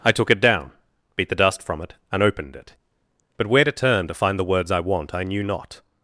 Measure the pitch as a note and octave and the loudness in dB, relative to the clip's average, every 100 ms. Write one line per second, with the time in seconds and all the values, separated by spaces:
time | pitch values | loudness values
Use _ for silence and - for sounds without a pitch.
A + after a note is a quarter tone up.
0 | A#2 A2 A2+ G#2+ A#2+ G2 C2+ _ _ _ | 2 2 2 4 4 2 -4 _ _ _
1 | _ - F#2 F#2 F#2+ - - D#2 E2+ - | _ -6 -4 2 2 2 -8 -8 -8 -18
2 | _ F#2+ G#2 - C#2+ - - _ _ _ | _ 2 2 0 -14 -18 -20 _ _ _
3 | _ _ _ - G#2 C3 D3 - C3 G#2+ | _ _ _ -6 2 4 2 0 0 0
4 | E2 E2 G2 G2 F#2 F#2 E2+ F2+ F2 F#2 | -2 -2 -2 0 0 0 0 -2 -2 -4
5 | F2+ F2+ F#2+ G2+ G2+ G2 - - _ _ | -4 -6 -4 -4 -4 -6 -10 -20 _ _